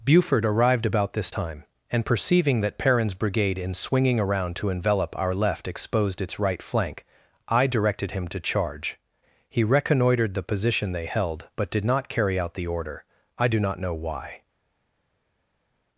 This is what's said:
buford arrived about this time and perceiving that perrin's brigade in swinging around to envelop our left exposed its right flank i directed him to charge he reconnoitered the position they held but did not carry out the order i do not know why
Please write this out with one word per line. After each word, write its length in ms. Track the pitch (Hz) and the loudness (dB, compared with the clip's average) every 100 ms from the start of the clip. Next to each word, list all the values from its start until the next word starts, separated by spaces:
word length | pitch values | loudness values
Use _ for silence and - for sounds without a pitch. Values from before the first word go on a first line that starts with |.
buford 420 | 113 165 - 120 | 6 4 6 2
arrived 420 | 107 107 123 127 110 | 2 4 4 2 2
about 260 | 104 101 | 0 0
this 180 | - 95 | -2 -2
time 360 | - 85 78 - _ _ | -2 -6 -8 -16 _ _
and 140 | 120 | -2
perceiving 560 | - 117 - 180 147 120 | 0 0 4 4 4 2
that 180 | 104 - | 0 0
perrin's 360 | 139 120 110 | 2 2 0
brigade 440 | 92 107 107 101 92 | 0 -2 2 0 0
in 160 | 92 | -2
swinging 460 | 92 - 131 131 120 | -2 0 2 2 2
around 340 | 98 98 90 87 | 0 0 -2 -2
to 120 | 101 | -2
envelop 500 | 90 98 101 85 - | 0 2 2 0 -2
our 160 | 92 | -2
left 320 | 95 107 80 95 | 0 0 0 -6
exposed 540 | 87 - 113 104 92 | -4 -2 0 0 -2
its 180 | 92 - | -6 -2
right 240 | 98 90 | -2 -2
flank 420 | - 113 85 71 _ _ _ _ - | -4 -2 -2 -6 _ _ _ _ -2
i 180 | 117 135 | 0 2
directed 460 | 117 104 - 95 | 2 0 0 -6
him 160 | 95 87 | -4 -6
to 100 | 90 | -6
charge 580 | - 107 82 76 - - _ _ _ _ _ | -2 -2 -2 -6 -10 -10 _ _ _ _ _
he 160 | 123 | -2
reconnoitered 720 | 107 139 - 143 123 123 110 | 2 2 2 2 4 2 0
the 80 | 95 | -2
position 500 | - 101 113 - 98 | -2 0 0 0 -2
they 140 | 87 82 | -4 -4
held 400 | - 90 80 - - | -2 -2 -4 -10 -6
but 140 | 101 | -2
did 140 | 107 | -2
not 220 | 104 135 - | 0 -2 -2
carry 320 | - 101 92 | 0 0 0
out 160 | 87 | -2
the 120 | - 85 | -4 -4
order 360 | 85 78 71 _ _ _ - | -4 -6 -10 _ _ _ -2
i 100 | 120 | 0
do 100 | 110 | 2
not 220 | 98 92 | 0 -2
know 140 | 92 | -4
why 480 | 82 80 71 71 - _ _ _ _ _ _ _ _ _ _ _ _ _ _ _ | -4 -6 -6 -10 -16 _ _ _ _ _ _ _ _ _ _ _ _ _ _ _